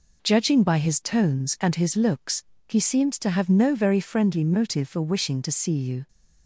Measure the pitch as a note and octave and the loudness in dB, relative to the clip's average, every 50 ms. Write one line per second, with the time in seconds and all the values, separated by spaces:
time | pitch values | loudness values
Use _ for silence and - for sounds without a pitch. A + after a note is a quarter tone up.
0 | _ _ _ _ _ - G#3 A3+ A3 - D4 C4 G3 F3 E3 D#3 D3 D#3+ D#3 - | _ _ _ _ _ 2 2 2 4 4 4 4 4 4 2 2 0 0 -2 -2
1 | _ - - A#3+ G#3+ D#3 C3+ C3+ C3+ C#3 - - - F3+ E3 E3 F3 E3 - G#3 | _ -2 0 0 2 2 0 0 -2 -4 -4 -2 -2 -2 0 0 -2 -2 0 0
2 | A3+ A#3 D3+ - _ - - - _ - - - _ _ - G#3+ - - - C4 | 0 0 0 -2 _ -8 -8 -8 _ -14 -20 -20 _ _ -2 -2 0 2 0 0
3 | C#4 C#4+ - - - G#3+ F3 G3 G3 F3 F#3 G3 A#3+ C#4 D4 A3 G#3 G3 G3 G3 | 0 0 -2 -2 -4 -2 0 0 2 4 4 4 4 2 2 0 0 2 2 0
4 | F#3 - - A3+ G#3+ G3 E3 E3 D#3 D#3 F3 G#3+ A3+ - - D3 C#3 - - E3+ | -2 -2 -2 0 0 2 0 0 0 0 0 0 0 -2 -2 -4 -4 -4 -4 -6
5 | D#3+ D#3 E3+ D#3+ - - C#3 C3 C3 D#3+ D3 - - F3+ D#3+ C#3+ C3 B2+ B2+ B2+ | -4 -2 -4 -4 -2 -4 -4 -4 -4 -4 -4 -4 -2 -2 -2 -2 -2 -4 -6 -8
6 | C3 _ _ _ _ _ _ _ _ | -10 _ _ _ _ _ _ _ _